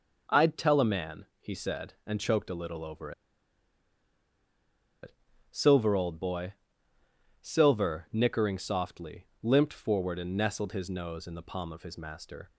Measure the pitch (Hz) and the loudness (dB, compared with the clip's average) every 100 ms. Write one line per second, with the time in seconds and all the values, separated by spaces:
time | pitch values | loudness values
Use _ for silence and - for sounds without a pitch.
0 | _ _ - 143 160 - 151 147 117 98 | _ _ 0 4 4 2 2 4 4 2
1 | 78 80 - _ - - 95 71 - _ | -4 -10 -18 _ -10 -6 -4 -4 -8 _
2 | - 107 - 110 - 87 85 82 80 76 | -6 -4 0 0 -2 -8 -6 -8 -8 -10
3 | 76 76 _ _ _ _ _ _ _ _ | -12 -12 _ _ _ _ _ _ _ _
4 | _ _ _ _ _ _ _ _ _ _ | _ _ _ _ _ _ _ _ _ _
5 | - _ _ _ _ - 147 139 107 98 | -20 _ _ _ _ 2 6 6 6 2
6 | 90 80 92 90 92 - _ _ _ _ | 0 -4 -4 -4 -6 -12 _ _ _ _
7 | _ _ _ _ - - 147 110 92 80 | _ _ _ _ -4 6 6 6 0 -2
8 | - 107 117 117 107 95 - 95 90 - | -4 0 2 2 0 0 -2 -2 -2 -8
9 | 82 76 - _ 113 135 147 - - 101 | -14 -14 -18 _ 4 4 4 -2 0 0
10 | 90 87 90 95 107 - 101 98 90 92 | 0 -4 -2 0 0 -2 -6 -4 -4 -6
11 | 85 82 90 82 - 95 87 78 87 - | -6 -8 -8 -12 -8 -8 -6 -8 -12 -10
12 | 80 78 - 73 - | -12 -12 -14 -14 -14